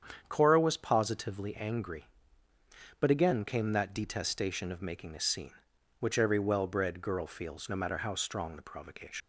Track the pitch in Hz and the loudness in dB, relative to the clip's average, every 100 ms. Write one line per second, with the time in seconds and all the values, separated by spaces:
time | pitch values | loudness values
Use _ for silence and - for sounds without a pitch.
0 | - - _ - 151 160 160 - - 113 | -16 -18 _ 6 8 8 6 0 2 4
1 | 107 110 - 98 101 - 107 117 98 78 | 4 -2 -4 -6 -6 -4 -2 -2 -4 -8
2 | - _ _ _ _ _ _ - - - | -12 _ _ _ _ _ _ -20 -20 0
3 | 143 143 175 123 101 120 107 104 98 101 | 2 6 4 4 0 -2 2 2 0 -2
4 | 104 - 90 - 95 - 90 87 92 85 | -4 -4 -4 -2 -2 -2 -6 -6 -6 -8
5 | 85 78 - - 69 - _ _ _ _ | -10 -4 -2 -2 -8 -16 _ _ _ _
6 | 117 123 110 104 101 101 92 101 92 90 | -2 2 4 4 4 2 2 0 0 -2
7 | 101 92 80 - 85 76 - 98 90 82 | -4 -4 -4 -6 -8 -8 -6 -4 -2 -2
8 | 110 95 - 107 82 76 - 78 76 - | -4 -4 -4 -4 -6 -8 -14 -14 -14 -16
9 | 82 - | -12 -12